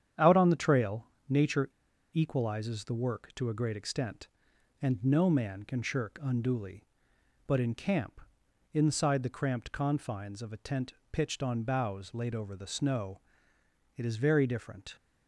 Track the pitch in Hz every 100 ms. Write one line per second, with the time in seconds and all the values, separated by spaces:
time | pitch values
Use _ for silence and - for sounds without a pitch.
0 | _ - 160 185 180 165 - 135 104 110
1 | - _ - 139 147 147 135 _ _ _
2 | _ 165 160 139 113 107 110 110 - 113
3 | 123 110 - - 120 107 120 104 - -
4 | 117 - - _ _ _ _ _ 139 123
5 | 127 147 185 147 107 95 104 127 107 139
6 | 107 - 139 123 123 123 95 92 _ _
7 | _ _ _ _ - 135 120 117 - 190
8 | 104 - - _ _ _ _ 151 151 -
9 | 151 139 127 - 139 123 - - 143 147
10 | - 101 101 101 113 110 - 135 127 _
11 | _ - 151 - 131 117 113 131 113 98
12 | 98 117 120 110 101 95 95 - 143 127
13 | 98 95 _ _ _ _ _ _ _ -
14 | 117 110 143 156 131 117 - 95 - -
15 | _ _